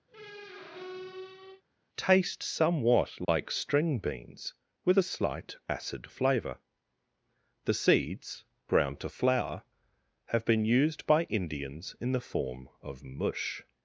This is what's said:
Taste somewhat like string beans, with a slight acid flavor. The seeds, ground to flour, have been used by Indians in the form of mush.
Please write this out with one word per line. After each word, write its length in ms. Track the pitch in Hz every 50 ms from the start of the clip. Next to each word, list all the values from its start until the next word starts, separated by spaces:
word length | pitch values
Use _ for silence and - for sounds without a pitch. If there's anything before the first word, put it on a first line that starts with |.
| _ _ - 427 427 415 415 415 415 403 370 370 370 349 349 370 370 370 370 370 370 370 370 370 381 381 381 381 381 381 381 - _ _ _ _ _ _ _
Taste 460 | - - - 190 190 180 - - _
somewhat 800 | - - - - 151 165 180 151 113 117 123 101 71 - - -
like 300 | 90 - 82 78 - -
string 480 | - - - - - 143 165 170 143 107
beans, 560 | - 78 69 60 58 58 - - - - _ _ _ _ _ _ _
with 140 | 170 185 196
a 100 | 175
slight 500 | - - - 104 73 67 78 - - - - _ -
acid 420 | 76 - - - - 65 - -
flavor. 480 | - - 131 131 135 113 80 69 64 - _ _ _ _ _ _ _ _ _ _ _ _ _ _ _ _ _ _ _ _ _
The 100 | - 107
seeds, 720 | - - - 160 95 69 73 92 - - - - - _ _ _ _ _
ground 340 | - 92 82 73 69 69 -
to 80 | - 76
flour, 540 | - - 131 127 127 123 80 71 76 104 _ _ _ _ _ _ _ _ _ _ _ _ _
have 180 | - - 117 -
been 200 | - 113 110 107
used 400 | 110 117 127 143 160 156 - -
by 180 | - 151 160 170
Indians 680 | - 131 101 92 78 76 71 71 67 69 80 - - - _
in 120 | 117 127
the 140 | 127 127 -
form 420 | - - 82 69 65 64 65 65 65 _ _
of 220 | - 73 69 65
mush. 600 | 69 65 67 71 92 98 - - - - - - - _ _ _